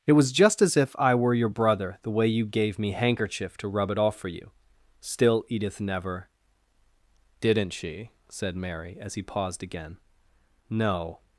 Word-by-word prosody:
It 150 - +8
was 145 -3 +6
just 210 +10 +6
as 195 -5 +6
if 140 -3 +3
I 125 -1 +5
were 120 0 +3
your 120 -1 +2
brother 100 -3 0
the 115 - -7
way 110 +1 +2
you 110 0 +1
gave 105 -1 -1
me 105 -2 -2
handkerchief 110 -5 -1
to 105 - -7
rub 100 0 -1
it 105 - -3
off 105 0 +2
for 100 - -9
you. 85 - -12 0.5
Still, 115 -2 +2
Edith 105 -3 -5
never" 95 -2 -5 1.1
"Didn't 110 -5 +2
she?" 110 +6 -9 0.2
said 95 -4 -6
Mary, 90 0 -9
as 100 -1 -10
he 105 - -6
paused 95 -2 -5
again. 90 -1 -11 0.7
"No. 100 -7 -2
105 Hz, 175 wpm, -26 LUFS, 95-115 Hz, 1.1 s, It